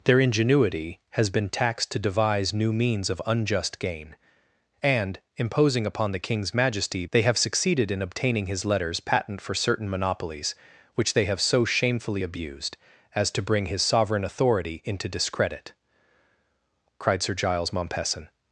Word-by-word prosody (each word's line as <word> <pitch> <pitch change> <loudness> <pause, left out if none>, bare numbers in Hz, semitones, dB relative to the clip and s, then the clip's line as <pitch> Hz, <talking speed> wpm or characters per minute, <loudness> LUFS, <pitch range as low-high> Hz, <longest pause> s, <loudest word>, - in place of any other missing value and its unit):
Their 130 -1 +7
ingenuity 115 - +3
has 115 -3 +2
been 100 0 -1
taxed 120 +3 0
to - - -2
devise 105 -1 +1
new 110 +1 +1
means 110 -4 +1
of 95 - -4
unjust 110 -2 0
gain; 80 -5 -7 0.7
and, 115 -10 +1 0.2
imposing 125 0 +2
upon 105 0 -2
the 95 - -3
King's 100 -1 -3
Majesty 105 -7 +1
they 120 - +5
have 120 -1 +3
succeeded 150 - +3
in 100 -1 -2
obtaining 100 +3 -1
his 95 0 -4
letters 95 -5 0
patent 100 -2 -1
for 100 - -6
certain 110 -2 0
monopolies, 90 -5 -3 0.4
which - - +1
they - - +4
have - - -2
so 125 -2 +5
shamefully 115 -4 +1
abused, 85 -6 -6 0.4
as - - +1
to - - -2
bring 100 -1 0
his 100 -3 -1
sovereign 105 +1 +3
authority 90 - 0
into 100 -4 -5
discredit!" - - -2 1.3
"Cried - - +1
Sir - - 0
Giles 85 -2 -1
Mompesson. 90 -2 -3
105 Hz, 150 wpm, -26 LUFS, 95-115 Hz, 1.3 s, Their